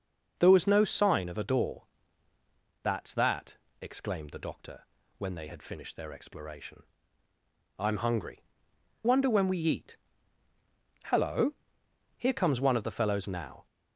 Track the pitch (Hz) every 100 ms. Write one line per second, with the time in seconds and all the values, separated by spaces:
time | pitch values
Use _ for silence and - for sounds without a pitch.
0 | _ _ _ _ 180 185 196 202 214 -
1 | 202 127 87 90 - 127 90 65 _ _
2 | _ _ _ _ _ _ _ _ 107 95
3 | - - 123 82 - - _ _ 92 -
4 | - 87 76 78 82 - - 67 _ _
5 | _ _ 98 87 78 76 - 80 71 -
6 | 80 71 - 78 76 76 - - - _
7 | _ _ _ _ _ _ _ - 104 104
8 | 117 117 80 - _ _ _ _ _ _
9 | 226 262 262 214 190 185 160 113 - -
10 | _ _ _ _ _ _ _ _ _ _
11 | - 226 85 85 254 - _ _ _ _
12 | _ _ 262 254 170 127 135 123 110 -
13 | 104 101 101 90 69 - _ _ _